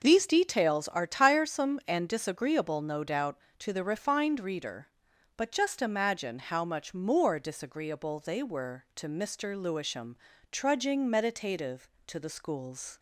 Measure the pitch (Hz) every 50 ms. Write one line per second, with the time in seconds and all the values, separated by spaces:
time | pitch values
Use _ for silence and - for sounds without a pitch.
0 | - 294 339 392 - - 320 330 359 - - 226 170 160 151 151 - - - 175
1 | 175 165 - - 269 269 285 311 311 302 - - 277 277 285 269 _ - 175 175
2 | 175 170 - - - 208 185 - 226 277 320 294 175 - 156 151 151 151 151 147
3 | 151 147 151 143 143 143 143 _ _ _ _ _ - 220 190 190 180 196 214 214
4 | - 285 285 294 294 302 302 - 185 190 190 175 - 110 90 101 135 _ _ _
5 | _ _ _ _ _ _ _ - 226 226 - 381 403 392 - - 262 220 208 202
6 | 196 202 196 - - 120 117 127 - - 170 165 170 170 165 151 - - - 185
7 | 185 208 277 349 339 220 165 147 - 156 151 - - 127 - 156 156 156 151 147
8 | - 156 151 151 - 165 165 240 285 247 170 135 127 127 127 131 _ _ _ -
9 | - 151 151 170 208 208 - - - 202 202 196 185 175 160 156 143 - - 131
10 | 117 117 120 _ - - - _ _ _ - - - 277 294 254 247 277 277 277
11 | 269 247 226 220 214 233 226 - - 202 190 165 151 131 127 131 - _ _ _
12 | _ - - 165 139 160 - - - - 151 135 131 131 127 127 - - - _